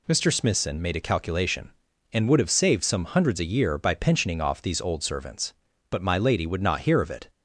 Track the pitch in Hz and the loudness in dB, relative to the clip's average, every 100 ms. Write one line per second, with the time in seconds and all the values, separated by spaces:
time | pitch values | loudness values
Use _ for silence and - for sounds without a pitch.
0 | - 160 - - 120 95 - 76 87 82 | 0 2 2 2 0 0 -2 -2 -2 -4
1 | - 87 - 82 90 - - _ _ _ | 0 0 0 -2 0 -4 -8 _ _ _
2 | _ 113 110 127 101 - 185 107 - 95 | _ -2 4 4 4 2 2 2 0 -2
3 | 85 180 160 90 85 120 101 73 95 85 | 0 2 2 0 -2 0 0 0 -2 0
4 | - 165 - 82 73 71 98 87 90 78 | 2 2 0 -2 -2 -2 -4 -4 -2 -4
5 | - 69 65 - - _ _ _ _ 104 | -4 -6 -8 -10 -10 _ _ _ _ -4
6 | 92 90 123 107 82 90 98 76 147 156 | 0 2 2 2 0 0 0 0 2 2
7 | 78 62 - _ | 0 -6 -14 _